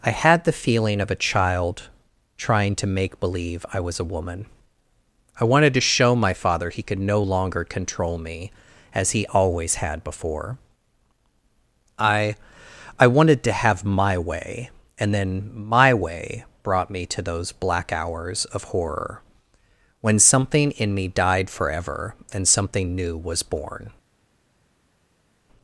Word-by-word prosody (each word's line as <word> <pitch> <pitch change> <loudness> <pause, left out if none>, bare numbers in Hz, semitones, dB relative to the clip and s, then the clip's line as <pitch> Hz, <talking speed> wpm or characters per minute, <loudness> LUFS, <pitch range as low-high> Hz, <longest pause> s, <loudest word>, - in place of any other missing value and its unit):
I - - +1
had 165 +2 +4
the 165 - +4
feeling 115 -8 0
of 100 0 -3
a - - 0
child 90 -2 0 0.5
trying 100 -2 0
to 100 - -2
make 95 -1 -3
believe 85 -1 -5
I - - -4
was 85 -1 -5
a 90 - -4
woman. 90 +4 -9 0.9
I - - -1
wanted 140 +4 +5
to 130 - +3
show 125 0 +5
my 105 -6 +2
father 85 -1 -2
he - - -9
could 105 - -6
no 105 +2 0
longer 95 -3 -2
control 85 -3 -5
me 80 +4 -11 0.4
as 95 -1 +2
he 105 -3 -1
always 90 -4 +2
had - - -6
before. 85 - -8 1.4
I 105 0 +2 0.6
I 125 - +9
wanted 150 +1 +5
to 115 - +2
have 105 -4 +1
my 100 -1 +1
way, 85 - -7 0.3
and 105 0 -1
then 100 +2 -3
my 120 +4 +5
way 85 -6 -5 0.2
brought 95 0 -1
me 90 -3 -7
to - - -5
those 85 +1 -6
black - - -3
hours 85 +2 -4
of - - -9
horror - - -6 0.8
when 110 -1 +3
something 135 +7 +7
in 105 -5 -3
me 95 -2 -3
died 95 0 +1
forever 85 +3 -6 0.2
and 95 -3 -4
something 95 -1 +3
new 85 -3 -5
was 85 +1 -3
born. - - -10
95 Hz, 145 wpm, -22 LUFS, 90-110 Hz, 1.4 s, I